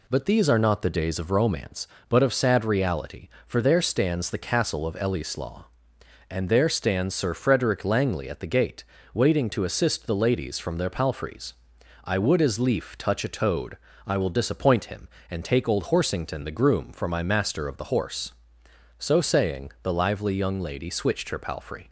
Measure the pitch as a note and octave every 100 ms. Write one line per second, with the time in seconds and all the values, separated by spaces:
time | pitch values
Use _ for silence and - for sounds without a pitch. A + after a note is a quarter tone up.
0 | _ C3+ - A3 D#3+ A2+ A2 G#2 F2+ E2+
1 | D#2+ D#2+ E2 G2 A2+ D#2 - - - -
2 | _ A#2 C3 - C3 B2+ A2 G2+ F#2 D#2+
3 | - - - - - A#2+ A#2+ E3+ - -
4 | F#2+ F2 F2 - - A#2+ A2 D2+ D#2+ F2+
5 | F#2+ F#2 D2+ - A#1+ - - _ _ _
6 | - - _ F#2 F#2 A2+ D#3+ - A#2 F#2
7 | F#2 - F#2 E2 - C3 A#2+ G2 F#2+ A2+
8 | C#3 E2 C2 D2 E2+ B2 G2+ - - -
9 | - G#2 C#3 D3+ A#2 - F2+ - E3 -
10 | - G2+ A#2 G#2+ C2 - - E2 F2+ -
11 | C3 - - - - _ _ _ - -
12 | - F#2+ A2 F3 D3+ A2 B2+ G2 - -
13 | - G2+ - - A2 D#2+ B1 - _ -
14 | - G2 F#2+ F2 F#2+ G2 C#3 A#2 - -
15 | - - - E2+ - B2+ B2 G2+ F2 F3
16 | - F#2 D#2+ D2+ D2 D#2+ C#3 G2 B1+ -
17 | F#2 E2+ F2 G#2 G2+ - C#2+ - - A#2+
18 | - - - - _ _ - - _ _
19 | - D#3+ - D3+ F#2+ C#2 C2+ - F#2+ F2
20 | F#2 G2+ G#2 F#2+ F#2+ F#2+ E2 C#2+ E2+ -
21 | C3+ - - - - C#2 - - -